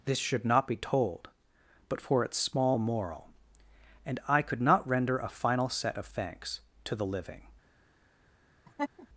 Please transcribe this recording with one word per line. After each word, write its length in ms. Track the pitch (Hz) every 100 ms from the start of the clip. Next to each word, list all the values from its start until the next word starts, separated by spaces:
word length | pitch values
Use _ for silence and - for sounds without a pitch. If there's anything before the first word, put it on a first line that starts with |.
This 120 | - 131
should 280 | - 123
not 220 | 113 123 -
be 100 | 110
told, 520 | - 139 110 85 - _ _ _ _ - _
but 120 | -
for 240 | - 131
its 120 | 117 -
small 400 | - 135 131 123
moral, 520 | 110 117 90 78 - - - - - - - -
and 140 | - 127 -
I 140 | 147
could 200 | - 120
not 260 | 127 185 131
render 300 | 127 127 127
a 120 | 113
final 400 | - 120 123 127
set 280 | - 113 -
of 100 | -
thanks 540 | - 92 - - - - _
to 100 | -
the 100 | 107
living. 460 | 98 95 85 92 - - _ _ _ _ _ _ _ _ _ _ - - 285 - 285